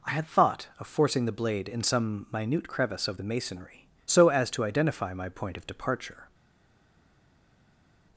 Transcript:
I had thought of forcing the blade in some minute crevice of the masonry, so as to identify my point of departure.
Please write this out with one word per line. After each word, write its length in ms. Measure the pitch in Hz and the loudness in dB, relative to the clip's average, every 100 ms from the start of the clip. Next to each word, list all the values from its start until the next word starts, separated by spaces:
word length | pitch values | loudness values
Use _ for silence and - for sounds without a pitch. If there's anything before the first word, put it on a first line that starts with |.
I 80 | - | -4
had 180 | 147 160 | -4 0
thought 400 | - 143 - - - | 4 4 2 -12 -16
of 80 | - | -6
forcing 380 | - 143 131 | 2 2 2
the 80 | 117 | -2
blade 340 | 104 117 104 98 | -2 -2 -2 -4
in 160 | 117 | -4
some 440 | - 127 110 104 101 | 0 0 0 -4 -6
minute 380 | 113 110 160 - | -4 -2 -2 -2
crevice 400 | - 123 92 - | -2 -2 -2 -6
of 100 | 92 | -6
the 60 | |
masonry, 640 | 101 120 - 90 90 - _ _ | -4 -4 -4 -12 -14 -20 _ _
so 240 | - - 170 | 2 8 8
as 220 | 139 123 | 6 0
to 140 | - | -2
identify 500 | 107 120 156 - 95 | 0 2 0 0 -6
my 160 | 92 92 | -6 -8
point 260 | - 101 82 | -6 -8 -8
of 80 | |
departure. 640 | - - - 123 - - - _ _ _ _ _ _ _ _ _ _ _ _ _ _ _ _ _ _ | -12 -6 -4 -4 -6 -16 -20 _ _ _ _ _ _ _ _ _ _ _ _ _ _ _ _ _ _